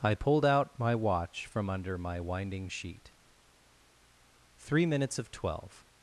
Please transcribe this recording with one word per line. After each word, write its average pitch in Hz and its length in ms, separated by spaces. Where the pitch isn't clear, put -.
I 107 120
pulled 143 320
out 139 320
my 117 180
watch 98 500
from 101 240
under 92 280
my 87 240
winding 95 480
sheet. - 420
Three 160 300
minutes 139 320
of 117 120
twelve. - 540